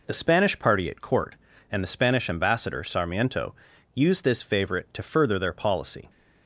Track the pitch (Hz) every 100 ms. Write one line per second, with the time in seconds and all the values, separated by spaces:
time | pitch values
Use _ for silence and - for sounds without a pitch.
0 | - - - 170 196 - - 101 82 -
1 | - 120 73 - _ - _ 104 92 -
2 | 123 127 - 85 92 117 - 64 - 95
3 | 85 92 127 - 52 - - - _ -
4 | 160 185 135 120 - 104 95 90 - -
5 | - 156 139 98 90 - 107 90 67 -
6 | - _ _ _